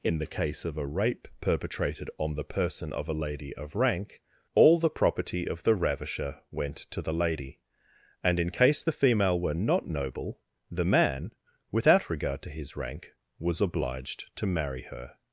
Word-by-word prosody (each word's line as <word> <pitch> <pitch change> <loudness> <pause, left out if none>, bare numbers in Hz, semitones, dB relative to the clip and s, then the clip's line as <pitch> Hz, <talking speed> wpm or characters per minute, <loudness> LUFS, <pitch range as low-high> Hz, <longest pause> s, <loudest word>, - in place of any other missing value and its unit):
In 85 - +1
the 80 - -2
case 75 +2 -2
of 80 -2 -4
a 75 - -2
rape 100 +11 -1
perpetrated - - -1
on 75 -1 -2
the 75 - -3
person - - -2
of - - -4
a 80 - -1
lady 75 -2 -4
of 75 +3 -10
rank, 110 -5 0 0.3
all 165 +2 +9
the 165 0 +3
property 90 - 0
of 85 - -4
the 115 - +5
ravisher 70 -5 -2
went 70 -1 -4
to - - -3
the 80 - -3
lady; 80 -5 -2 0.6
and 90 -1 +3
in 85 0 +1
case 125 - +5
the 165 - +2
female 105 - +3
were 85 -4 -1
not 90 +8 +1
noble, 70 -5 -4 0.3
the - - -1
man, 65 - +3 0.4
without - - +6
regard 70 - -2
to - - -8
his 75 -2 -9
rank, - - -7 0.3
was 85 +2 -1
obliged 65 -9 -2
to - - -2
marry 70 -8 -2
her. 60 +1 -12
80 Hz, 175 wpm, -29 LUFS, 70-95 Hz, 0.6 s, all